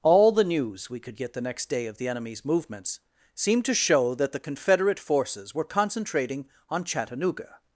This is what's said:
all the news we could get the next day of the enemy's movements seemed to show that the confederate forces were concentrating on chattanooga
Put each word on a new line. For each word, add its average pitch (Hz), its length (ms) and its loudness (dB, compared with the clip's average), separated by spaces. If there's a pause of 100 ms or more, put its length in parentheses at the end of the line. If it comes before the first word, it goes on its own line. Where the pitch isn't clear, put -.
all 196 280 8
the 214 120 4
news 135 460 -2
we 123 100 -8
could 113 160 -12
get 123 180 -8
the 127 80 -6
next 123 280 -8
day 120 160 -2
of 107 120 -10
the 123 100 -4
enemy's 117 360 -6
movements 139 560 -4 (360)
seemed 226 300 0
to 254 100 0
show 127 400 4
that 135 160 0
the 139 80 -6
confederate 185 600 0
forces 123 540 -2
were 156 100 -4
concentrating 156 840 -2 (220)
on 170 140 -4
chattanooga 151 800 -4 (140)